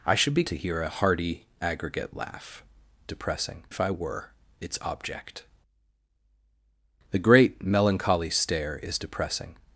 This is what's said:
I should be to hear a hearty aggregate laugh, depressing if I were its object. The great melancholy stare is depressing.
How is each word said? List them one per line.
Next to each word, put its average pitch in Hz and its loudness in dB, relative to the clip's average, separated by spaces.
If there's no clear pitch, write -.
I 98 4
should - 2
be 170 2
to 85 -6
hear 82 -4
a 80 -4
hearty 87 0
aggregate 80 -6
laugh, - -12
depressing - -6
if - -12
I 95 0
were 85 -6
its - -8
object. - -10
The 98 0
great 120 8
melancholy 95 2
stare 76 -2
is - -8
depressing. - -6